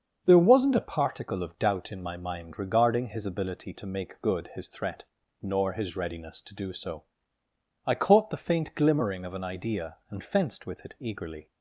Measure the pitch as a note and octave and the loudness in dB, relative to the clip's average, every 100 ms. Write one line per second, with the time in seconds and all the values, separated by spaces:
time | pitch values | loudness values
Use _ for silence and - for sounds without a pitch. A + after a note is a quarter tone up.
0 | _ _ - F3+ F3+ C4 C#4 B3 - - | _ _ 8 8 10 8 6 0 0 -2
1 | C#3 - A#2 F#2+ E2+ _ A2 F#2+ - F#2+ | -2 -2 -6 -4 -4 _ 0 0 -6 -8
2 | F2 F2 F2+ F2 E2+ - G2 A2+ A#2 A#2+ | -8 -6 -6 -6 -8 -8 0 4 4 2
3 | B2 A2 G2+ F#2 F#2+ F2+ - - F#2+ F#2+ | -2 -6 -4 -2 -4 -4 -10 -10 -6 -6
4 | F#2 - A2 F2+ E2+ - - - G2 E2 | -6 -2 0 0 -4 -8 -8 -6 -6 -6
5 | - _ _ _ G2 G2 F#2+ G2 F#2+ F2+ | -20 _ _ _ -2 0 0 -2 -4 -4
6 | F2 E2+ E2 - - G2+ F#2+ F2+ F#2 D#2 | -4 -6 -12 -14 -14 -8 -8 -6 -8 -8
7 | _ _ _ _ _ _ _ _ - B2+ | _ _ _ _ _ _ _ _ -4 -2
8 | - G#3 G#3+ - - E3+ D#3 - D3 D3+ | 4 4 4 -10 -2 -2 -2 2 4 4
9 | G#2+ F#2 F2+ F#2 F#2 F#2 A2 G#2 E2 - | 0 -4 -6 -6 -6 -6 -4 -4 -6 -12
10 | _ G2 - G3 D3+ - - - - - | _ -12 -2 0 0 -6 -10 -10 -12 -8
11 | A#2 G2+ E2 D#2+ - _ | -8 -6 -8 -10 -14 _